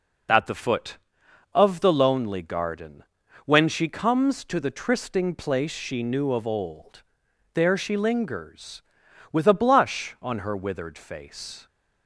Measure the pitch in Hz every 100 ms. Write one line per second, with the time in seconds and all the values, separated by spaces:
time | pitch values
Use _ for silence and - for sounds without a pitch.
0 | _ _ - 110 - 104 - 107 - -
1 | _ _ _ _ _ - 202 170 196 151
2 | 135 131 110 98 85 85 85 80 80 71
3 | _ _ _ - - 147 160 - 165 -
4 | 220 254 269 - - 175 135 - - 247
5 | - 190 180 165 - 131 151 - - 123
6 | 117 135 143 120 110 107 87 78 - -
7 | _ _ _ _ _ - 170 190 - 208
8 | 214 240 196 98 78 78 - - _ _
9 | _ - - 160 160 208 247 269 120 -
10 | - - 127 113 98 101 98 90 82 76
11 | - 80 71 - - - _ _ _ _